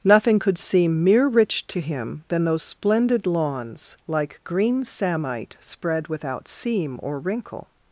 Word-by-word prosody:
Nothing 210 +2 +7
could 195 -3 +1
seem 170 -3 +2
mere 225 +9 +6
rich 230 -5 +3
to 180 - -4
him 150 -2 -5
than 170 -1 0
those 160 -1 +1
splendid 225 +3 +1
lawns, 145 -10 -3
like 155 -2 -3
green 225 +9 0
samite 155 - -3
spread 160 -2 -4
without 150 -5 -6
seam 175 - -3
or 145 0 -5
wrinkle. 205 - -6
170 Hz, 145 wpm, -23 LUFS, 150-210 Hz, -, Nothing